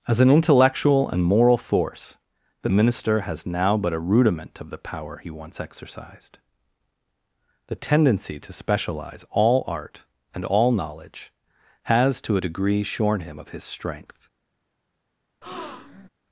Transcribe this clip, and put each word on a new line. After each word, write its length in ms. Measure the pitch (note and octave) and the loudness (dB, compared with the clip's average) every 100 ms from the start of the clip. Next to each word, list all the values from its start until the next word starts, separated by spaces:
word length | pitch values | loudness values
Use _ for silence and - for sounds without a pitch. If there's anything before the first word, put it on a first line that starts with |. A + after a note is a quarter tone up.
| - | 0
As 120 | A2 | 4
an 120 | B2+ | 6
intellectual 760 | D3+ D#3+ C3 C3 - D3 C#3 - | 6 6 6 6 4 2 2 0
and 140 | F2+ | 0
moral 340 | F2 G#2 A#2+ A#2+ | 2 4 4 2
force, 600 | - G2 D#2 - - - _ _ _ _ | 2 0 0 -6 -18 -20 _ _ _ _
the 60 | F#2+ | 0
minister 520 | G2 A#2 A#2+ - A2 | 2 2 2 0 -2
has 240 | F#2 D#2+ | -2 -6
now 320 | - F2 F#2+ G#2+ | -6 0 2 2
but 160 | F#2 | 0
a 60 | E2 | -2
rudiment 600 | E2+ A2 A#2 E2 D#2 - | 2 4 4 0 -8 -14
of 120 | D#2 | -12
the 80 | D#2 | -12
power 380 | - D#2+ D#2 D2+ | -10 -10 -10 -12
he 120 | E2+ | -12
once 300 | D#2 D#2 - | -12 -10 -10
exercised. 800 | F2 - D#2 - - - - _ _ _ _ _ _ _ _ _ _ _ _ _ _ | -10 -12 -16 -14 -16 -20 -20 _ _ _ _ _ _ _ _ _ _ _ _ _ _
The 80 | |
tendency 640 | - - D3+ D3 G2 - D2 | -8 0 4 4 2 -2 -10
to 140 | - | -8
specialize 720 | - - G#2+ - D#2 D2+ - - | -8 -2 -2 -2 -6 -8 -14 -4
all 340 | - A2 B2+ - | 0 2 2 -2
art 340 | E2 - - _ _ _ | -8 -8 -20 _ _ _
and 100 | F#2 | -8
all 280 | - G2+ B2 | -2 2 2
knowledge 600 | A2+ D#2 D#2 E2 - - _ _ _ _ _ | 0 -4 -10 -18 -20 -20 _ _ _ _ _
has 360 | - A#2 C3 C3 | 0 2 4 0
to 160 | - | 0
a 40 | G2+ | 0
degree 460 | F2+ E2 G2 G2+ | 0 -2 0 0
shorn 380 | G2+ - G#2+ G#2 | -2 -2 0 0
him 180 | E2+ D2+ | -4 -12
of 120 | D2+ | -12
his 140 | - | -12
strength. 580 | - - F2 D2+ - _ _ _ _ _ _ _ _ _ _ _ _ _ F#4 F#4 - - C#4+ F#3+ F#3+ _ _ | -10 -8 -8 -8 -16 _ _ _ _ _ _ _ _ _ _ _ _ _ -14 -12 -12 -16 -20 -20 -20 _ _